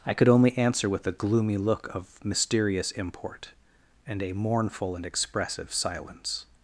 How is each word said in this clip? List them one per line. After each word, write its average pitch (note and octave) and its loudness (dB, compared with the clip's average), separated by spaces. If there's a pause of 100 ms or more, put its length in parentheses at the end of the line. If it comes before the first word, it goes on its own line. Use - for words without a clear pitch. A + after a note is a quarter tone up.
I - -2
could B2 6
only B2 8
answer A#2+ 2
with F#2+ -2
a F#2+ 0
gloomy G#2 0
look G#2 -2
of - -12
mysterious G2+ 0
import, - -10 (580)
and G2+ -6
a F#2 -4
mournful G#2+ -2
and F2 -10
expressive - -6
silence. - -8 (180)